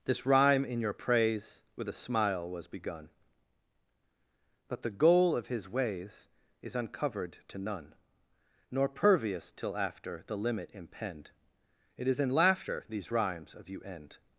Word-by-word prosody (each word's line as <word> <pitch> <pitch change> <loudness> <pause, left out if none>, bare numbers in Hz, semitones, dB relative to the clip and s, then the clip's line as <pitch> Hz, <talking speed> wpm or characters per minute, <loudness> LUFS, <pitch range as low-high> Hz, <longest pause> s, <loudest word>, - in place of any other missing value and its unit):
This 125 -1 -1
rhyme 135 0 +7
in 120 -2 -3
your 105 -3 -1
praise 110 -3 +1
With - - -6
a - - -4
smile 100 -7 -1
was 85 -2 -8
begun; - - -9 1.6
But - - -6
the 115 - -2
goal 170 - +6
of 120 - -3
his 110 -7 -5
ways 105 -5 -3 0.4
Is - - -9
uncovered 120 -4 -4
to 100 - -9
none, 95 -7 -6 0.8
Nor 135 +1 +2
pervious 135 - +3
till - - -6
after 80 - -5
The 105 - -5
limit 110 +1 -3
impend; 90 -3 -10 0.7
It 125 - -5
is 130 +1 +2
in 135 -3 +2
laughter 185 +7 +4
These 105 -2 -7
rhymes 95 -9 -1
of - - -17
you 95 - -9
end. 85 -7 -13
110 Hz, 150 wpm, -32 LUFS, 95-130 Hz, 1.6 s, rhyme